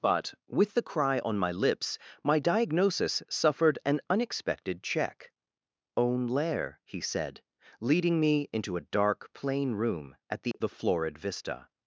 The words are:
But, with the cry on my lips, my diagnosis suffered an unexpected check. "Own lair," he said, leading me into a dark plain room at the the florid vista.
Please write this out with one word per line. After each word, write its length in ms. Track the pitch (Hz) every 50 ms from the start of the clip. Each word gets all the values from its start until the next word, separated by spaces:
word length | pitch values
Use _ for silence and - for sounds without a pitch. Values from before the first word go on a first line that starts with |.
But, 320 | - 104 90 82 - - - _ _
with 260 | _ 117 143 208 202 -
the 80 | -
cry 380 | - - - 160 143 135 135 127
on 180 | - 110 107
my 140 | 101 92 87
lips, 480 | 87 90 117 117 - _ - - - - - - - _ -
my 160 | 143 151 156
diagnosis 800 | 135 170 175 226 240 170 151 170 190 202 175 - 92 - - - - _
suffered 480 | - - - 156 147 - 160 156 139 - _
an 160 | 143 143 147 _ _
unexpected 720 | 185 214 240 - - - - - 76 - _ 92 90 -
check. 500 | - - - 160 131 - - _ - - _ _ _ _ _ _ _ _ _ _ _ _ _
"Own 320 | 117 123 123 123 123 123
lair," 520 | 120 123 139 156 170 143 92 73 69 - _ _
he 160 | _ - 87
said, 420 | 82 - - 90 78 71 71 - _ _ _ _ _ - - _
leading 400 | 110 123 151 180 165 170 170 160
me 300 | 156 151 151 147 143 -
into 240 | - 110 104 107 90
a 60 | 87
dark 500 | 73 _ - 104 101 104 101 _ - -
plain 400 | _ - - 139 135 139 139 135
room 440 | 113 101 113 117 95 80 71 67 67 _ _ _
at 120 | 107 -
the 180 | _ 120 117 -
the 80 | 113 101
florid 500 | - - - 107 92 82 80 80 73 76
vista. 500 | - 101 - - - - 67 64 65 _ _ _ _